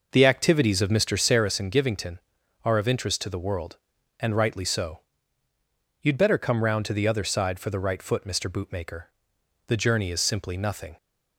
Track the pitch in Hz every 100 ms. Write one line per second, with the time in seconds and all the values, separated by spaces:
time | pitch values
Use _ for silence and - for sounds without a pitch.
0 | _ 127 131 127 - 156 113 95 101 107
1 | - 101 - 120 104 - 98 131 135 101
2 | - 87 _ _ _ _ 113 110 107 127
3 | 107 - 104 92 92 95 80 - _ _
4 | _ _ 117 107 110 98 90 - 85 78
5 | _ _ _ _ _ _ _ _ _ _
6 | 147 135 208 170 - 117 113 107 104 104
7 | 104 110 95 - 92 92 110 98 95 95
8 | - 120 101 92 95 98 101 92 82 82
9 | - _ _ _ _ _ - 113 120 113
10 | 92 85 - 104 - 92 104 95 82 82
11 | _ _ _